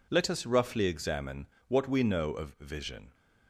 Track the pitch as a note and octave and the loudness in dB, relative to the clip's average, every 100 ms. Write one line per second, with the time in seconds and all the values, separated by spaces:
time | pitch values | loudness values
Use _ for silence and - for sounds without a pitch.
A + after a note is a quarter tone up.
0 | _ D#3+ F3 E3+ A#2+ B2 A#2+ A2+ G2 E2 | _ 0 0 -4 2 2 4 0 0 0
1 | - D2 C2+ C2+ C#2+ _ _ B2 - C3+ | -4 -4 -6 -10 -12 _ _ 0 2 2
2 | A#2 F2+ D2+ - D2 - C#2+ D2+ C2+ A1+ | 4 2 0 -4 -8 -12 -10 -8 -8 -12
3 | G#1 _ _ _ | -16 _ _ _